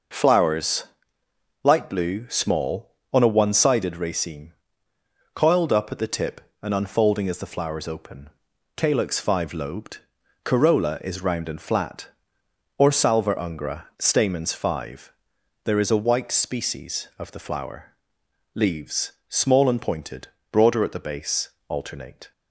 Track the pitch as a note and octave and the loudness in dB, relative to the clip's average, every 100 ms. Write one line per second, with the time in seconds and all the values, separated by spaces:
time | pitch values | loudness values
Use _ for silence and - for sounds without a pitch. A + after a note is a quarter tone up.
0 | _ - C#3 A2+ E2+ D#2+ - - - _ | _ 2 4 6 4 0 -4 -6 -8 _
1 | _ _ _ _ _ _ C#3 D#3 - F#2+ | _ _ _ _ _ _ 4 4 2 -2
2 | F2 G2+ A#2+ - - E2 C2+ F#2+ - _ | -2 -4 -6 -4 0 0 0 -4 -8 _
3 | _ C3 A#2+ G#2+ G#2 G2+ C#3 B2 F2+ E2 | _ 4 6 4 4 2 2 2 -2 -4
4 | E2+ E2 E2+ D2+ D#2 _ _ _ _ _ | -6 -4 -8 -10 -16 _ _ _ _ _
5 | _ _ _ - D#3 F3+ D#3+ G#2+ - - | _ _ _ 0 2 2 2 0 0 -6
6 | A2+ - D#2+ - _ _ G#2 G2+ G2 - | -6 -2 -4 -6 _ _ -4 -2 0 2
7 | A2 G#2 F#2+ F2 F#2 - E2 D#2 E2 D#2+ | 2 2 -4 -6 -8 -6 -6 -6 -8 -10
8 | - C#2 C#2+ _ _ _ _ - D3+ C#3 | -12 -18 -18 _ _ _ _ -4 0 0
9 | F#2+ - - F#2 E2 E2 C#2+ F2+ - - | -2 -2 0 0 -2 -6 -6 -8 -12 -20
10 | _ _ _ _ - B2 D#3 C#3+ D#2 D2+ | _ _ _ _ 0 4 4 4 0 -4
11 | F#2 F2+ F#2 E2+ D#2+ D#2 - G#2+ E2 - | -6 -4 -2 -2 -4 -8 -2 -2 -2 -10
12 | - _ _ _ _ _ _ - C#3+ C#3+ | -20 _ _ _ _ _ _ 4 4 4
13 | C3 A2+ G2+ - E2+ D#2 D2 D2+ - _ | 4 4 2 -2 -4 -6 -8 -8 -14 _
14 | - B2+ G#2 F2 E2 - G2 D2 A1+ C2 | 0 2 2 0 -6 -4 -2 -2 -8 -14
15 | - _ _ _ _ _ - G#2 G#2 G#2+ | -20 _ _ _ _ _ -2 0 2 2
16 | A2+ A#2+ B2+ - - B2 - - D2 - | 2 0 0 -4 -2 -4 -6 -8 -8 -10
17 | - - F2 - - D2+ C2+ G#1+ - _ | -10 -14 -12 -12 -6 -6 -6 -12 -18 _
18 | _ _ _ _ _ G#2+ G#2 D#2+ C#2+ - | _ _ _ _ _ 0 0 0 -6 -8
19 | - _ _ - - C3 C#3 A#2+ - E2 | -8 _ _ -4 4 4 4 2 -2 -4
20 | D2 C2 - _ _ G#2+ A2+ A#2 F#2 F#2 | -6 -14 -14 _ _ 6 6 4 -2 -2
21 | D2+ D2 - - - _ _ D2 - C#2+ | -6 -8 -6 -6 -6 _ _ -6 -6 -14
22 | B1+ - - _ _ | -14 -18 -20 _ _